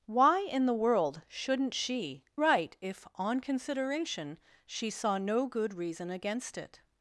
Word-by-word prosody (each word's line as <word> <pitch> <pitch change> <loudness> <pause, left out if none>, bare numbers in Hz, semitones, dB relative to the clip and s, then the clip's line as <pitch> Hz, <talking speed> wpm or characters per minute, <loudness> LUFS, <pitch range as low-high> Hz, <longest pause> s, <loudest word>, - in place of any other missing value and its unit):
Why 275 - +7
in 265 -9 +1
the 245 - +4
world 220 - +3
shouldn't 265 -1 -1
she, 160 - -2
right 300 - +4
if, 190 0 -8
on 215 +7 0
consideration, 265 - -3 0.3
she 225 -3 -4
saw 205 -1 0
no 220 +7 +1
good 225 -4 -2
reason 175 0 -6
against 205 +6 -5
it? - - -11
230 Hz, 145 wpm, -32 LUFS, 185-265 Hz, 0.3 s, Why